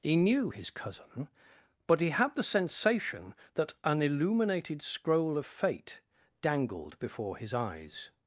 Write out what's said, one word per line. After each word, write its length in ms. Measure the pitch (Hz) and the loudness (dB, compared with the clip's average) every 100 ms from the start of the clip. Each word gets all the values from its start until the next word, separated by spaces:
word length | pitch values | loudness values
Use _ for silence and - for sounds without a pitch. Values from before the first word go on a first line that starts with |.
He 140 | 147 | 4
knew 340 | 165 185 269 196 | 4 6 4 0
his 220 | 107 - | -4 -10
cousin, 580 | - 104 - - 120 - _ _ - _ _ - | -8 -10 -10 -12 -10 -10 _ _ -20 _ _ 2
but 140 | 165 | 2
he 100 | 170 | 4
had 240 | 147 269 | 2 2
the 80 | 285 | 0
sensation 920 | - 208 175 - 214 233 - 92 95 - - | 0 0 0 0 2 2 -2 -8 -14 -18 -6
that 180 | - 156 - | -2 -2 0
an 180 | 156 151 | 2 4
illuminated 800 | 147 143 175 226 214 185 - 147 | 2 2 2 2 2 0 -4 -8
scroll 560 | - - 160 160 160 147 | -6 -4 2 2 2 -2
of 80 | |
fate 580 | - - 190 - - - _ _ _ _ | -4 0 0 0 -10 -20 _ _ _ _
dangled 580 | 151 147 123 90 76 - | 0 2 0 -4 -10 -8
before 380 | 117 - 104 90 | -8 -6 -6 -6
his 160 | 107 | -4
eyes. 560 | 120 113 80 78 - - _ | -2 -2 -6 -12 -14 -16 _